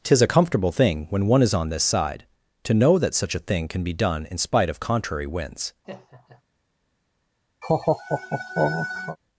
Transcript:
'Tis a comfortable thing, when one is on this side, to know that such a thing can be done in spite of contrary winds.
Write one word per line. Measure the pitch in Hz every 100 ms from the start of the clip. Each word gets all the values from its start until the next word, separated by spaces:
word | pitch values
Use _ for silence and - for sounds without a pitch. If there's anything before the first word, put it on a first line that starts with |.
'Tis | - 131
a |
comfortable | 117 165 170 117 90
thing, | - 123 78 78
when | 98
one | 101 131
is | 117
on | 95 80
this | 80
side, | - 104 76 - _ _ _ _
to | -
know | 110 131 185
that | 107
such | - 98
a | 85
thing | - 92 82
can | 92
be | 87
done | 82 104 78 78
in | 87
spite | - 120 87
of | 78
contrary | - 113 - 78
winds. | 71 85 71 - - _ - - _ 131 _ - _ _ _ _ _ _ _ _ _ _ _ _ - 160 - 151 - 156 - - - 165 156 160 160 180 - - _